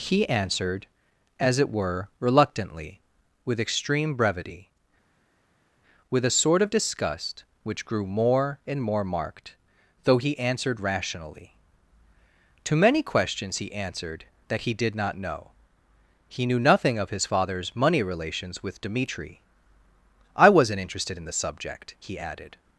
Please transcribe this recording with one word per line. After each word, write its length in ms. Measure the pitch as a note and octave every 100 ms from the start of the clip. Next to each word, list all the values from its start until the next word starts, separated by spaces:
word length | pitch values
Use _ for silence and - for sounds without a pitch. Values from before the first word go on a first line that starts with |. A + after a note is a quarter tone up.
He 260 | - F#3+ G#3
answered, 600 | A#2+ F#2+ - F#2 F#2+ - _ _ _ _ _
as 200 | C3 B2+
it 100 | C3+
were, 400 | G#2+ F#2 F2+ G2+ _
reluctantly, 840 | B2 C3 C#3 - F#2 D#2 D#2 - _ _ _ _
with 140 | - A2+
extreme 560 | A2 - - D3 D#3
brevity, 560 | B2+ G#2+ F2+ - F2 - _ _ _ _ _ _ _ _ _ _ _ _ _ _
with 120 | B2+
a 60 | B2
sort 320 | - D#3 F3+
of 80 | G#3
disgust 760 | A3 - - F#2+ D2+ - - _ _
which 200 | A2 G2+
grew 220 | - A2 G2
more 540 | G2+ A#2 B2+ C#3 C#3+ -
and 160 | C#3+
more 200 | A2+ G#2+
marked, 520 | F#2+ F2 D#2 - - _ _ _ _ _
though 160 | - B2+
he 200 | C#3+ D3
answered 420 | B2 B2+ C3+ A#2
rationally. 760 | G2 F#2+ - F2+ D#2 D#2 E2+ _ _ _ _ _ _ _ _ _ _ _
To 120 | - D#3
many 240 | G#3 D#4
questions 560 | - A#2 F#2 - G2 -
he 160 | G2+
answered 540 | G#2 F#2+ - E2+ D#2+ - _ _
that 200 | A2 -
he 60 |
did 200 | A2 A2+
not 220 | G#2+ G2+ F#2
know. 360 | F#2 D2 - _ _ _ _ _ _ _ _
He 160 | -
knew 140 | B2 B2
nothing 400 | B2+ F#3+ D3 A2+
of 100 | G2
his 160 | G2
father's 500 | - G2 F#2 F#2 F2
money 280 | A#2 C#3+ E3+
relations 600 | F#2+ E2+ D#2+ - F2+ -
with 200 | G2 -
Dmitri. 600 | G2+ A2+ C3 - D#2+ - _ _ _ _ _ _ _ _ _ -
"I 140 | F#3
wasn't 300 | F3+ A2+ G2
interested 360 | F2+ F#2+ - F2
in 80 |
the 80 | E2
subject," 600 | - E2+ D#2 D#2 - - -
he 200 | - F#2
added. 400 | E2+ D2+ D#2 - _